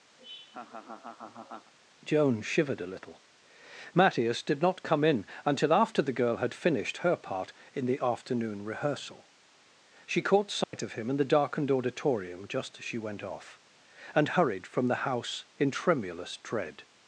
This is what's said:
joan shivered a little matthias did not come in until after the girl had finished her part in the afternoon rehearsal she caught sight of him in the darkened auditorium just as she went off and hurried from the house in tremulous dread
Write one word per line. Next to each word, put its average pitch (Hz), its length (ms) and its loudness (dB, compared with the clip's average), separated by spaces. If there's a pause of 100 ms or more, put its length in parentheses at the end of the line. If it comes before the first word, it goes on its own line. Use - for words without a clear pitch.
(2000)
joan 143 380 4
shivered 135 380 0
a 87 60 -6
little - 360 -14 (720)
matthias 131 500 4
did 147 200 0
not 180 220 2
come 151 200 2
in 147 220 4 (200)
until 147 280 4
after 196 300 4
the 135 100 -2
girl 120 240 2
had 123 180 -2
finished 127 440 0
her 170 180 2
part 95 360 -6 (200)
in 127 140 -2
the 131 140 0
afternoon 113 640 -2
rehearsal - 640 -6 (800)
she - 140 0
caught 202 300 2
sight - 320 -4
of 107 100 -8
him 117 180 -4
in 143 60 0
the 143 80 2
darkened 143 460 2
auditorium 113 760 -2
just - 320 -8
as - 60 -16
she 120 140 -6
went 104 240 -8
off 82 360 -12 (560)
and 151 140 4
hurried 117 360 2
from 127 220 0
the 123 160 0
house - 420 -4 (120)
in 139 160 2
tremulous 90 640 -2
dread 85 480 -6 (220)